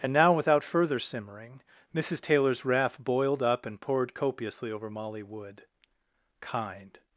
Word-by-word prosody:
And 135 - -2
now 160 +5 +8
without 150 -2 +4
further 170 -6 +1
simmering, 115 +2 -6 0.3
Missus 160 0 -1
Taylor's 135 -5 +2
wrath 130 0 +2
boiled 135 +2 0
up 120 +1 +1
and 105 -2 -10
poured 130 -2 -2
copiously 120 -4 -4
over 110 0 -8
Molly 110 0 -9
Wood. 100 -1 -15 0.8
"Kind! 100 -3 -8
125 Hz, 140 wpm, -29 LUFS, 110-140 Hz, 0.8 s, now